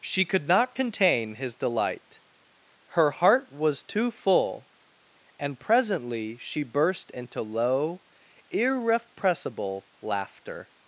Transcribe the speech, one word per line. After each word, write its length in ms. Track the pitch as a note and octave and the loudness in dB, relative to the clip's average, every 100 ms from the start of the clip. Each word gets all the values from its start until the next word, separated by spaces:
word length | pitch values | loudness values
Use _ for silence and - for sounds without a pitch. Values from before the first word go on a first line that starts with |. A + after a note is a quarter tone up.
She 240 | - - | -4 -2
could 220 | F#3 F#3+ D3 | 0 0 2
not 280 | F#3+ B3+ | 2 2
contain 600 | - B3+ - F#3 B2 A2 | -2 -4 2 2 2 -2
his 220 | G#2+ B2+ - | -6 -8 -2
delight. 640 | B2+ A#2+ G2+ F2+ _ - _ _ _ _ _ _ _ | -2 0 0 -2 _ -20 _ _ _ _ _ _ _
Her 180 | - D3+ | 2 2
heart 420 | - F3+ B3+ C#4+ | 6 4 4 0
was 300 | C#3+ D#3 C#3 | -2 0 0
too 300 | - G#3 A#3+ | -4 -2 -2
full, 560 | - - F3 G#2 G#2+ _ _ _ _ _ _ _ - | -2 2 2 2 -6 _ _ _ _ _ _ _ -8
and 200 | C#3+ C3+ | -8 -6
presently 800 | - A#3 A3+ F3+ A#2+ A#2 A2 A#2+ | 2 2 2 -4 -2 -4 -4 -8
she 240 | - D3+ | -8 -6
burst 480 | C3 C#3+ E3 F#3+ - | -2 2 2 0 -10
into 320 | B2+ B2 C3 | -10 -8 -8
low, 600 | A2 A2 A#2+ C3 D#3 F3+ _ _ _ _ _ | -4 0 0 0 -2 -6 _ _ _ _ _
irrepressible 1400 | F#3+ B3 C4+ A3+ A#3 - - F#3+ E3+ C3 A2+ G2 G2 _ _ | -2 0 0 0 0 -2 -2 0 0 -4 -4 -4 -4 _ _
laughter. 720 | A2 G2+ F#2+ - - E2+ F2 _ | -4 -4 -4 -10 -12 -12 -14 _